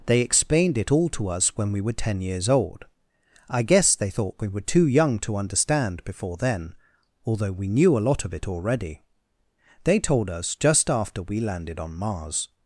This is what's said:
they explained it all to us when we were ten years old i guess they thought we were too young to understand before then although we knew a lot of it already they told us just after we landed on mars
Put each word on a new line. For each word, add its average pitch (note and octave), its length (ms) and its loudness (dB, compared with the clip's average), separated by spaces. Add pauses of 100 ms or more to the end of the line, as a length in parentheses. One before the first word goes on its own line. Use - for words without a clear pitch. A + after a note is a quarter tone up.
they A#2+ 160 4
explained D#3 560 2
it G#2 140 -2
all D#3+ 180 4
to - 180 -4
us F2+ 280 -2
when G#2 160 -2
we G2+ 100 -2
were A2 120 -2
ten G2 280 -2
years F#2 280 -4
old G#2 360 0 (640)
i B2 120 -2
guess E3+ 340 6
they G2+ 140 -4
thought F#2+ 340 -4
we A2 60 -4
were G2+ 140 -6
too E3+ 260 4
young C3+ 320 4
to G#2+ 160 -4
understand G2+ 720 -2
before F2+ 320 -8
then F2+ 380 -4 (500)
although G#2+ 260 -2
we F#2+ 160 -6
knew C#3 300 4
a - 20 0
lot B2 260 0
of E2+ 80 -8
it - 140 -8
already F#2 540 -4 (840)
they G3 160 2
told A#2 300 0
us E2+ 260 -8
just - 360 2
after G#2+ 340 -4
we G2+ 160 -4
landed F2 400 -6
on D#2+ 160 -10
mars E2+ 540 -6 (160)